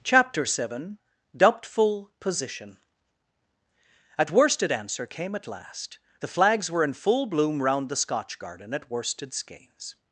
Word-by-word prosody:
CHAPTER 255 - +5
seven 135 - -3 0.4
DOUBTFUL 215 -3 +3
POSITION 130 - -5 1.4
AT 155 -1 +1
WORSTED 295 - +5
answer 105 +1 -3
came 175 - -8
at 205 - -9
last, - - -11 0.2
the - - -7
flags 205 -5 +3
were 165 -2 +2
in 140 - -3
full 215 - +1
bloom 150 - 0
round 135 0 0
the 140 - -5
Scotch - - -2
garden 100 +8 -13
at 145 -4 -7
Worsted 120 +3 -5
Skeynes. - - -10
150 Hz, 135 wpm, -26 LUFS, 130-205 Hz, 1.4 s, CHAPTER